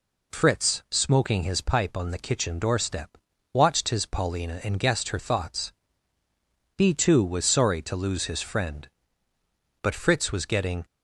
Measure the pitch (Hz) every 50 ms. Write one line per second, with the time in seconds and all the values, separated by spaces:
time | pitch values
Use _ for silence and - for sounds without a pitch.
0 | _ _ _ _ _ _ - - - 156 113 - - - - - _ _ - -
1 | - - 135 131 123 - 113 92 80 92 92 - - - - 123 104 87 - 95
2 | 87 87 85 - - - 123 - - 90 85 85 107 110 120 113 - - - 76
3 | 80 _ _ _ _ _ _ _ _ _ - 123 147 170 - - - - 123 104
4 | - - - - 95 87 87 87 85 82 82 90 - 107 98 95 123 131 117 -
5 | - - - 98 - - 123 101 80 - - - - - _ _ _ _ _ _
6 | _ _ _ _ _ _ _ _ _ _ _ _ _ _ _ - 190 190 165 -
7 | - - 165 127 98 87 90 90 - - - 143 127 107 90 80 76 - 98 90
8 | 92 98 95 85 - - 85 - - - - 113 92 80 73 73 - _ _ _
9 | _ _ _ _ _ _ _ _ _ _ _ _ _ _ _ _ - 104 - -
10 | - - 175 151 - - - 92 - - 113 101 92 90 90 87 87 _ _ _